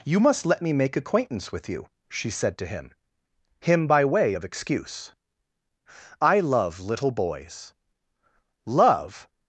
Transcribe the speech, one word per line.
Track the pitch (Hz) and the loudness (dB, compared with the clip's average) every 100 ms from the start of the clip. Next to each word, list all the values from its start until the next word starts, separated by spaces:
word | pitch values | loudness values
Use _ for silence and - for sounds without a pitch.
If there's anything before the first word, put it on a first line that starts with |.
"You | - 185 | 0 4
must | 269 269 165 | 4 2 0
let | 170 | 0
me | 170 | 2
make | 143 135 | 2 2
acquaintance | 147 - 208 254 110 - | 0 0 0 0 -8 -8
with | 87 - | -10 -6
you," | 87 - _ _ | -8 -10 _ _
she | - 117 | -8 -6
said | - 110 92 | -2 -4 -2
to | |
him | 87 92 65 _ _ _ _ _ _ _ | -8 -10 -12 _ _ _ _ _ _ _
him | - 170 | 2 2
by | 156 147 | 4 4
way | 139 190 139 | 4 2 2
of | 92 | 0
excuse. | 92 - - 131 - - - _ _ _ _ _ _ _ _ - - - | -6 -12 -4 -4 -4 -16 -18 _ _ _ _ _ _ _ _ -20 -20 0
"I | 151 202 | 2 4
love | 160 127 90 82 | 2 0 0 -6
little | 95 113 139 | -6 -2 -2
boys." | 113 90 71 - - - _ _ _ _ _ _ _ _ _ | -2 -4 -4 -12 -20 -20 _ _ _ _ _ _ _ _ _
Love! | - 139 233 95 78 - - _ | -2 4 4 4 -4 -16 -20 _